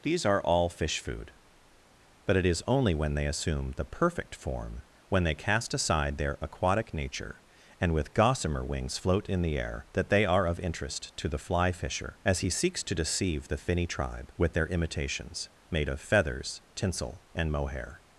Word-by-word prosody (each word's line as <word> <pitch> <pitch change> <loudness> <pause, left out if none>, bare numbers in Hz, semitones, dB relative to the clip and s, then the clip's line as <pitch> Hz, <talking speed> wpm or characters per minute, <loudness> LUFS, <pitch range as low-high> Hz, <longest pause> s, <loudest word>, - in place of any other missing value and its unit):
These 165 +3 +1
are 100 -1 +5
all 85 +1 +4
fish 85 - -1
food. - - -9 0.9
But 100 - +4
it 95 -1 +4
is 85 -2 +3
only 120 -7 +4
when 75 -1 0
they 75 0 0
assume 75 -4 -2
the - - -4
perfect 170 +1 -1
form, - - -7 0.3
when 95 -2 +4
they 80 -3 +2
cast 105 - +1
aside 75 - +2
their 70 0 -2
aquatic 105 +5 0
nature, 75 -5 -6 0.4
and 90 -3 +2
with 75 -2 -1
gossamer 80 - +3
wings 65 -1 -3
float 95 +3 +1
in 95 -3 0
the 80 -4 0
air, 60 0 -5
that - - 0
they 100 +1 +7
are 90 +1 +4
of 85 +2 -1
interest 85 -2 -5
to - - -2
the - - -3
fly 90 0 +2
fisher 90 - -5
as 95 -3 +4
he 95 - 0
seeks 175 - +1
to - - -2
deceive 80 -2 0
the - - -3
finny 85 -1 0
tribe 65 -6 -5
with - - +2
their 80 - +2
imitations, 80 -5 -3 0.2
made 75 -2 0
of 65 - -4
feathers, 65 +2 +2
tinsel, - - -3
and 80 -2 -1
mohair. 70 -3 -5
85 Hz, 185 wpm, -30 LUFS, 75-95 Hz, 0.9 s, they